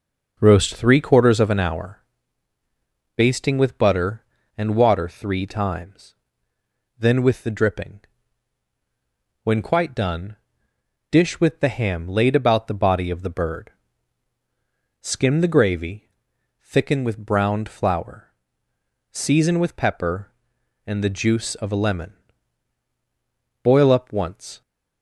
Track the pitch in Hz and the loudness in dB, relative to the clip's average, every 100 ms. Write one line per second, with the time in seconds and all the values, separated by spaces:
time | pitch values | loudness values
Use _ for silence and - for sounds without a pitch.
0 | _ _ _ _ 107 98 - - 117 139 | _ _ _ _ 6 6 4 -2 2 2
1 | - 127 120 110 107 101 87 80 95 101 | 4 4 6 2 0 0 -2 -4 -12 -18
2 | _ _ _ _ _ _ _ _ _ _ | _ _ _ _ _ _ _ _ _ _
3 | _ - 117 127 - 135 131 - 104 92 | _ 0 0 0 -4 0 -2 2 2 2
4 | 92 110 _ _ _ - 107 107 120 95 | -2 -6 _ _ _ -6 -4 2 2 2
5 | 85 - 104 95 98 110 101 87 90 _ | -4 -10 -6 -4 -4 -4 -4 -6 -12 _
6 | - _ _ _ _ _ _ _ _ _ | -20 _ _ _ _ _ _ _ _ _
7 | 117 127 127 120 120 104 107 - 95 104 | 0 2 0 0 -6 -2 -2 -2 -14 -16
8 | _ _ _ _ _ _ _ _ _ _ | _ _ _ _ _ _ _ _ _ _
9 | _ _ _ _ 110 110 - 170 165 123 | _ _ _ _ -2 -2 0 -2 -2 -4
10 | 92 85 98 - _ _ _ _ _ _ | -4 -4 -10 -18 _ _ _ _ _ _
11 | _ 156 175 - 165 - 139 110 104 87 | _ 0 0 0 -2 0 -4 -2 -4 -4
12 | 85 98 123 139 123 113 - 101 98 92 | -4 0 2 2 2 0 -2 0 0 0
13 | 87 87 92 85 82 80 - _ _ _ | -2 -6 -8 -4 -6 -6 -16 _ _ _
14 | _ _ _ _ _ _ _ _ _ _ | _ _ _ _ _ _ _ _ _ _
15 | - - 131 151 175 160 101 85 82 107 | -12 -2 0 0 2 2 2 -2 -8 -12
16 | _ _ _ _ _ _ _ 139 - 143 | _ _ _ _ _ _ _ -4 -2 -4
17 | 123 107 104 104 101 104 107 - 98 85 | -4 -6 -4 -2 0 -2 -6 -4 -2 -2
18 | 67 - _ _ _ _ _ _ _ _ | -8 -20 _ _ _ _ _ _ _ _
19 | _ - - 151 156 170 175 - 110 - | _ -10 0 0 2 -2 -4 -2 -4 -2
20 | 87 92 101 _ _ _ _ _ - 104 | -6 -6 -10 _ _ _ _ _ -8 -4
21 | 101 98 113 113 - - 101 101 107 90 | -4 -2 -2 -2 -4 -10 -6 -2 -2 -4
22 | - _ _ _ _ _ _ _ _ _ | -10 _ _ _ _ _ _ _ _ _
23 | _ _ _ _ _ _ 120 135 139 127 | _ _ _ _ _ _ 2 4 6 2
24 | _ 104 85 - - - _ _ _ _ | _ -6 -6 -8 -20 -20 _ _ _ _